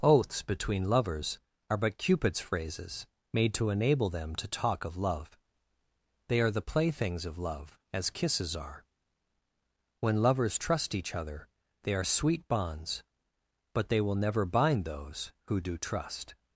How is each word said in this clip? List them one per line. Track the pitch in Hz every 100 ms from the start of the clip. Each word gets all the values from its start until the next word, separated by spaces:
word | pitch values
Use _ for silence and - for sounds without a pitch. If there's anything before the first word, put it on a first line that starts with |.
Oaths | 147 143 101 -
between | - 98 - 98 92
lovers | 120 101 78 - - _ _ _
are | 107
but | 110 -
Cupid's | - 185 104 -
phrases, | - 87 80 - - - - _ _
made | 117 113
to | - 110
enable | 101 120 147 101
them | 85 80
to | 80 104
talk | - 120 104
of | - 85
love. | 98 78 76 - _ _ _ _ _ _ _ _ -
They | 120
are | 113
the | 104
playthings | - 156 165 151 98 87
of | 82 80
love, | 87 76 73 - _
as | 95 -
kisses | - 170 - 85
are. | 82 73 - _ _ _ _ _ _ _ _ _ _ _ _
When | 113 107
lovers | 117 131 113 -
trust | - 165 -
each | 98 -
other | 90 78 73 - _ _ _
they | -
are | 98
sweet | 92 - 147 165 -
bonds; | 113 87 80 80 - - _ _ _ _ _ _
but | 117 104
they | 110
will | 104
never | 101 104 107
bind | 92 113 151 127
those | 80 73 73 - - _
who | - 101
do | 90 85
trust. | - 98 - - - - _